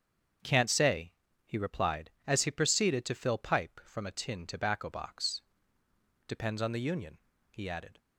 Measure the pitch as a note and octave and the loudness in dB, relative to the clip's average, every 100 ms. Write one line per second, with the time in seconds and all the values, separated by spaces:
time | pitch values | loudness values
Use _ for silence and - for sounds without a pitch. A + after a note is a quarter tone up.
0 | _ _ _ _ - C3+ A#2+ - D3 E2 | _ _ _ _ 2 4 4 4 4 4
1 | E2+ _ _ _ _ A2+ G2 - F2+ D#2 | -4 _ _ _ _ -2 -2 2 0 0
2 | D#2+ _ - C#3 - - D3 - G#3 B2+ | -8 _ 0 2 2 0 2 4 4 2
3 | - B2 B2+ A2+ - C#3 E2 - - - | -2 -2 0 -2 2 0 0 -14 -12 -8
4 | G2+ - - G2+ E2+ F#2 G#2+ G#2 E2 - | -8 -6 -6 -6 -8 -2 0 0 -4 -8
5 | - - - - _ _ _ _ _ _ | -10 -6 -4 -4 _ _ _ _ _ _
6 | _ _ - A2 A2 G#2+ A2+ A#2 B2+ F3 | _ _ -12 -4 -2 0 -2 0 -2 -4
7 | D#2 D#2+ _ _ _ - F#2 E2+ G2 - | -6 -14 _ _ _ -8 -6 -6 -8 -20
8 | _ | _